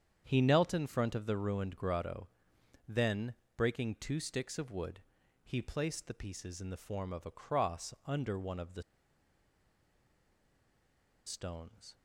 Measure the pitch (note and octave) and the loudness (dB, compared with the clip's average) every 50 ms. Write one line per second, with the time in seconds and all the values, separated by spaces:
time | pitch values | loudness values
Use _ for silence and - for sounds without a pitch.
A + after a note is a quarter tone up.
0 | _ _ _ _ _ - C3+ C3 B2+ C3 C#3+ D#3+ F3 - - E3+ D3+ - - B2+ | _ _ _ _ _ 4 6 6 8 8 8 8 6 4 2 -2 -2 0 2 2
1 | A#2 A2+ - A2+ G#2 G#2+ G#2+ G2+ G2+ G2+ G2+ G2 G2 F#2+ F2 - - F#2 F2 F2 | 2 2 0 -2 0 0 0 2 2 0 2 0 0 -2 -2 -2 0 2 2 2
2 | F2 F2 F2+ - - - _ _ _ _ _ _ _ _ - - _ - G#2+ A#2 | 0 -2 -6 -8 -10 -14 _ _ _ _ _ _ _ _ -20 -20 _ -2 2 4
3 | A#2+ A2+ G#2 G2+ A2 B2 A#2+ _ _ _ _ - A#2 A#2+ - - B2 A2+ G#2 _ | 4 4 4 2 -2 -4 -6 _ _ _ _ 2 2 2 4 0 -2 -2 -2 _
4 | - - C#3 D#3+ - - - B2+ - - - - D3 B2 G2+ F#2 E2 F2 F#2 F#2+ | -2 -2 -2 -2 -2 -2 -4 -4 -4 -4 -6 -8 -6 -4 -4 -4 -4 -4 -6 -10
5 | - _ _ _ _ _ _ _ _ - - B2 - - - D3 D3+ D#3+ D#3 - | -16 _ _ _ _ _ _ _ _ -4 -4 -4 -4 -2 -2 -2 -2 0 -2 -6
6 | - - B2+ _ - G#2 F#2 - - F#2 F2+ F2+ F#2+ F#2 F#2 - - - G#2+ G2 | -8 -10 -10 _ -6 -8 -8 -6 -8 -8 -8 -6 -6 -6 -6 -6 -6 -4 -4 -2
7 | F#2+ F#2 F2+ E2 - F#2+ - - - - D3 C#3+ A#2 F2 E2+ - - - - _ | -2 -2 -4 -4 -6 -8 -12 -12 -6 0 2 4 4 2 0 -4 -8 -10 -12 _
8 | _ - C#3 D3 C3+ A2 G2+ F#2+ F#2+ F#2+ F#2 F2 F2 F2 F2+ F2+ E2+ _ _ _ | _ -4 -2 -2 0 0 -2 -2 -2 -2 -4 -4 -6 -6 -6 -10 -10 _ _ _
9 | _ _ _ _ _ _ _ _ _ _ _ _ _ _ _ _ _ _ _ _ | _ _ _ _ _ _ _ _ _ _ _ _ _ _ _ _ _ _ _ _
10 | _ _ _ _ _ _ _ _ _ _ _ _ _ _ _ _ _ _ _ _ | _ _ _ _ _ _ _ _ _ _ _ _ _ _ _ _ _ _ _ _
11 | _ _ _ _ _ - - - - F2+ E2+ E2 E2 - - - - - - _ | _ _ _ _ _ -12 -10 -6 -6 -6 -6 -6 -10 -12 -16 -18 -20 -20 -20 _